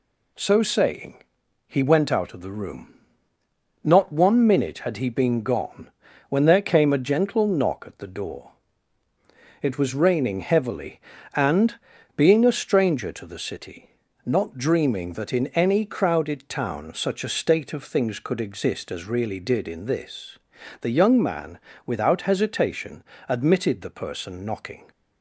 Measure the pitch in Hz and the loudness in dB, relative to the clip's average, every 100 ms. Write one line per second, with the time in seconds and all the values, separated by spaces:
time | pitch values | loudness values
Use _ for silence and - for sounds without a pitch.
0 | _ _ _ - - 208 214 - 135 76 | _ _ _ -10 2 2 2 0 0 -2
1 | 73 - _ _ _ _ _ 143 135 160 | -16 -20 _ _ _ _ _ -2 4 4
2 | 147 120 87 95 92 104 95 64 - _ | 4 -2 -2 -10 -12 -8 -8 -10 -16 _
3 | _ _ _ _ _ _ _ _ 156 180 | _ _ _ _ _ _ _ _ 4 4
4 | 185 151 185 240 226 180 85 - 123 104 | 4 2 4 6 4 4 0 -6 -8 -4
5 | 127 120 127 120 107 117 76 - - _ | -4 0 0 0 -2 -4 -4 -14 -20 _
6 | _ - _ 139 151 190 202 160 147 139 | _ -20 _ 2 6 4 4 2 4 2
7 | 127 143 196 226 214 165 107 67 - - | 0 0 0 0 0 0 0 -2 -12 -16
8 | 95 95 92 69 - _ _ _ _ _ | -12 -8 -8 -10 -16 _ _ _ _ _
9 | _ _ _ _ - _ 143 127 135 135 | _ _ _ _ -20 _ -4 0 -2 2
10 | 180 170 120 95 - 165 127 85 76 - | 2 4 0 -4 2 2 2 -8 -12 -16
11 | - - - - 139 175 226 - _ - | -20 -20 -8 0 2 4 2 0 _ -20
12 | _ - 151 220 240 233 - 196 190 143 | _ 2 6 6 4 2 2 2 4 0
13 | 98 - 82 82 - 76 - - _ _ | -4 -10 -14 -12 -10 -12 -14 -20 _ _
14 | _ _ - 160 214 135 135 170 147 101 | _ _ 0 0 0 -4 0 2 2 0
15 | 87 87 104 123 131 170 180 196 208 - | -4 -8 -4 -2 0 2 2 2 -2 -2
16 | 180 165 151 143 - - 107 73 78 - | 2 2 0 -6 -8 -6 -4 -6 -10 -6
17 | 135 123 123 - - 160 139 147 - 156 | -6 -6 -8 -4 2 0 0 -10 -4 -2
18 | 117 101 - 117 107 101 135 - - 90 | -2 -4 -6 -4 -4 -2 -2 -2 -8 -10
19 | 92 120 113 95 92 117 82 82 107 120 | -4 -2 -2 -4 -2 -2 -2 -8 -4 -4
20 | - - - - _ - - - 123 127 | -6 -16 -18 -20 _ -20 -20 -10 -4 2
21 | 202 254 139 76 76 85 - - - 117 | 4 4 2 -4 -10 -16 -20 -16 -6 0
22 | 110 180 - 190 214 - 120 - - 92 | 2 2 0 0 0 0 -2 -2 -12 -16
23 | _ - - 123 147 180 175 113 - - | _ -20 -6 0 4 4 2 -2 -8 -8
24 | 78 71 - 90 104 104 - 73 - _ | -8 -8 -10 -10 -8 -8 -10 -18 -20 _
25 | _ _ | _ _